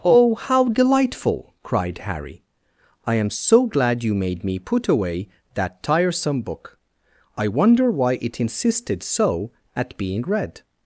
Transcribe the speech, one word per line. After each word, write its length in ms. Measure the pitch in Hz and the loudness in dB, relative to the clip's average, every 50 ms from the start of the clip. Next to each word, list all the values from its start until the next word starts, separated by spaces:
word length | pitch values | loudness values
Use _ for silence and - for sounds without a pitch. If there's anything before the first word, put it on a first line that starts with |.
| - | 4
"Oh, 320 | 180 170 240 240 240 220 | 6 6 6 6 6 2
how 340 | - - - 262 262 254 247 | -2 -2 0 2 2 2 2
delightful!" 840 | 214 240 254 262 269 269 269 254 - - - 117 87 64 - _ _ _ | 2 2 4 4 4 2 2 0 -2 -2 -2 -2 -2 -2 -8 _ _ _
cried 380 | _ - 127 101 90 90 87 - | _ -4 -2 -2 -2 -4 -6 -8
Harry. 420 | - 104 90 76 71 69 80 - _ _ _ _ _ _ _ _ _ _ _ _ _ | -8 -8 -8 -6 -8 -12 -14 -18 _ _ _ _ _ _ _ _ _ _ _ _ _
"I 100 | 120 117 | -2 0
am 140 | 110 107 104 | 0 0 -2
so 380 | - - - - 220 247 262 | -4 -4 2 4 4 4 4
glad 360 | 220 - 143 127 120 123 120 120 | 2 0 0 0 0 0 0 -2
you 120 | 110 104 | -2 0
made 280 | 98 95 92 92 92 104 | 0 -2 -2 -4 -4 -4
me 140 | 98 95 | -4 -4
put 300 | 92 - - 240 247 240 | -4 -4 -4 -4 -2 0
away 400 | - 160 113 95 87 85 90 104 _ _ _ _ _ _ | 0 0 0 0 -2 -4 -6 -6 _ _ _ _ _ _
that 300 | - 95 90 - _ - | -4 -4 -4 -6 _ -4
tiresome 580 | - 151 170 180 185 170 - - 151 143 131 | -2 0 2 2 0 -2 -2 -4 -2 -2 -2
book. 380 | 110 - - - - - _ _ _ _ _ _ _ _ _ _ _ _ _ | -4 -6 -10 -10 -12 -20 _ _ _ _ _ _ _ _ _ _ _ _ _
I 100 | - 110 | -4 -4
wonder 440 | 107 98 127 185 226 240 233 254 247 | -2 0 2 4 4 4 4 4 0
why 260 | 196 143 127 123 127 123 | 2 2 0 0 0 -2
it 180 | - 120 - - | -4 -8 -4 -4
insisted 640 | 120 117 - - - 233 220 - - - 101 87 - | -4 -4 -4 -2 -2 -2 -2 -2 -4 -4 -6 -6 -4
so 480 | - - - 226 160 95 85 101 120 _ _ _ _ _ | -8 -2 0 0 0 0 -2 -6 -8 _ _ _ _ _
at 220 | 123 127 - - | -8 -8 -8 -6
being 260 | - 98 92 95 107 123 | -6 -4 -4 -2 -4 -2
read." 380 | 170 202 214 135 87 - - _ _ _ _ _ | -2 -4 -4 -4 -6 -10 -18 _ _ _ _ _